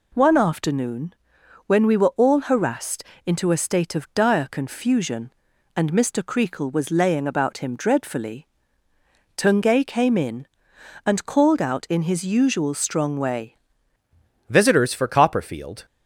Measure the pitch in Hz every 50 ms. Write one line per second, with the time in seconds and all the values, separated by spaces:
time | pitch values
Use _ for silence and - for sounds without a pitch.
0 | _ _ _ 240 262 311 320 294 220 170 151 - - 160 143 135 127 120 120 120
1 | 147 175 _ _ _ _ _ _ _ _ - - _ - 190 214 220 220 220 202
2 | 196 180 - - 240 262 285 285 269 - 262 233 180 123 117 - - - - -
3 | - - - _ _ - 175 - - 180 170 156 - - - 180 170 _ - 160
4 | - _ _ 214 214 240 233 165 135 - - 151 135 127 - - - 240 254 240
5 | 175 - 120 113 113 127 _ _ _ _ _ _ _ _ _ - 165 151 160 -
6 | 247 - - - - - - 240 233 180 - - 143 135 131 156 143 - 165 170
7 | 180 185 170 143 139 143 131 151 135 135 - - - 131 123 - - 202 262 294
8 | - - - 131 110 110 110 131 _ _ _ _ _ _ _ _ _ _ _ _
9 | _ _ _ _ _ _ _ - - 202 202 202 202 220 226 262 269 - - 240
10 | 247 254 233 190 143 120 110 120 139 _ _ _ _ _ _ _ - - - -
11 | _ 208 202 190 - - - 285 285 302 320 294 - 127 127 - - _ 170 170
12 | 165 165 185 170 190 185 202 233 269 269 - 185 151 143 143 - - - - 165
13 | 147 147 147 139 135 131 123 120 113 117 _ _ _ _ _ _ _ _ _ _
14 | _ _ _ _ _ _ _ _ _ - 110 175 208 262 214 147 123 123 - -
15 | 131 - - 139 147 - - 101 - - 85 73 71 71 101 - - _ _ _
16 | _